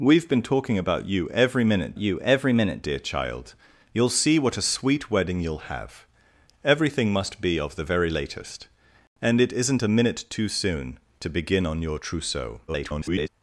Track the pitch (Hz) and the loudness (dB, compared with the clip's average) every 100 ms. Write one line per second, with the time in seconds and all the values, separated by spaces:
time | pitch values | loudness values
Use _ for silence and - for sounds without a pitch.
0 | 123 165 - 127 - 135 - 101 90 78 | 6 6 4 0 2 0 2 0 0 -2
1 | 90 95 82 107 127 127 113 101 80 - | 0 -2 0 2 2 4 2 2 0 -4
2 | 104 90 - 131 135 117 101 62 76 69 | -2 0 2 2 4 2 2 -2 -4 -6
3 | - 73 64 62 64 - - _ _ 110 | -4 -4 -4 -6 -12 -20 -20 _ _ 0
4 | 120 - 156 156 127 107 - - 131 143 | 2 2 2 4 2 0 -4 -2 0 0
5 | - 104 87 90 82 76 - 64 52 - | 0 0 0 -2 -4 -6 -8 -10 -10 -18
6 | - _ _ _ _ _ 143 147 151 - | -20 _ _ _ _ _ 2 4 2 2
7 | 110 101 95 - 90 82 73 - 80 90 | 2 2 -2 -2 0 0 -2 -6 -2 0
8 | 85 80 71 - - - - _ _ _ | 0 -2 -6 -10 -14 -16 -20 _ _ _
9 | _ _ 117 117 123 123 123 131 107 110 | _ _ 2 4 2 2 0 0 2 4
10 | 120 - - - 107 - 98 78 65 - | 2 0 -8 -4 -4 -2 -2 -4 -8 -14
11 | _ _ 87 78 80 95 87 80 82 76 | _ _ -4 -4 0 0 0 -2 -4 -6
12 | - 85 - 73 60 57 - 73 71 73 | -6 -6 -6 -6 -8 -12 -6 -6 -4 -6
13 | 76 90 76 _ | -2 -2 -4 _